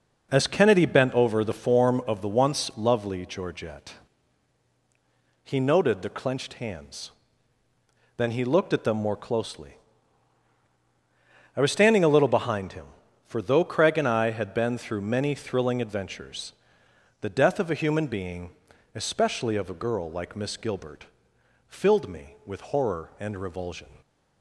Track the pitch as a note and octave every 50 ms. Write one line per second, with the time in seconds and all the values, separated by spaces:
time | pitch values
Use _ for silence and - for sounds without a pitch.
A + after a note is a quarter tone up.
0 | _ _ _ _ _ _ - C#3 - - - - G3+ G#3+ G#3+ F3+ E3 B2+ - C#3
1 | C3 B2+ B2 A#2+ A#2+ A#2 G#2+ A2 A2 G#2 G#2+ - - B2+ B2 B2 B2 B2+ B2+ B2+
2 | - - A2+ G#2 G#2 G#2 G2+ A#2+ C3+ C#3+ D3 - - - - A2+ G#2+ A#2 B2 A2+
3 | G#2 G2+ F#2+ F#2 F2+ - - G2 F#2 F2+ E2 - F2 E2 D2+ C#2 _ - - -
4 | _ _ _ _ _ _ _ _ _ _ _ _ _ _ _ _ _ _ _ _
5 | _ _ _ _ _ _ _ _ _ - - C3+ C3 C3+ D3+ F#3 F3+ C3+ G#2 F#2
6 | F2+ G#2 - - - C3 C3 C3 - - - - B2+ A2 F#2 D#2 C#2+ C#2+ - -
7 | - - _ _ _ _ _ _ _ _ _ _ _ _ _ _ _ _ _ _
8 | _ _ _ - A#2+ A#2 A2+ B2 B2 B2 D3 F#3 G3 - D#3 - - A#2+ G#2+ G#2+
9 | G#2+ G#2 G2+ - - - B2 A2+ G#2+ - - - D2 C#2 - _ _ _ _ _
10 | _ _ _ _ _ _ _ _ _ _ _ _ _ _ _ _ _ _ _ _
11 | _ _ _ _ _ _ _ _ _ _ _ A#2+ C3+ C#3 - - G3+ A3 A3+ G3+
12 | E3+ D#3 C#3+ D3+ C#3+ A#2+ B2 A2 - A#2 G#2+ G2+ F#2+ F2 - F2+ D2 D2 - _
13 | _ _ _ _ _ _ - A#2 F#2+ F2+ C3 D#3+ F3 F3 - - D#3 D#3+ D#3 E3
14 | D3 B2 A#2 A2+ A2+ A#2 A2 G#2+ A2 G2 - A#2 A#2 A#2+ B2 A#2+ - - A2+ G#2
15 | G2 G#2 A#2+ B2+ C#3 D3 C#3+ - - - - B2+ B2 B2 B2 B2 A#2+ G#2+ G2 G2+
16 | F#2+ F2 - - C2+ C2+ - - - - _ _ _ _ _ _ _ _ _ _
17 | _ _ _ _ - G#2+ F2+ - C#3 F3 F#3 - F#3+ E3 D#3 - D#3+ D3+ D3+ D#3
18 | D#3+ C3+ A2+ G2 F#2 F2+ F2 F2 F2 F2 - _ _ _ _ _ _ _ _ A2+
19 | - - - - A3 A3 - - C3 A#2 G#2+ G2+ F#2+ F#2+ F#2 D#2+ - A#2+ A#2 G2
20 | E2+ D#2+ E2 F2 F2 - - G#2 G#2 G2 - - - A2+ G2+ F2+ - D2+ D2 _
21 | - _ _ _ _ _ _ _ _ _ _ _ _ _ - - - G3 G#3+ G3+
22 | - F#2 F2+ D#2 C2+ D2+ - _ _ G2+ G2 - - - - C#3+ C3+ A2 F2+ E2
23 | D#2+ - - _ G2+ G#2+ G#2 F#2 G2 F#2 D#2+ F#2 F2+ F2 E2 - - - - -
24 | _ _ _ _ _ _ _ _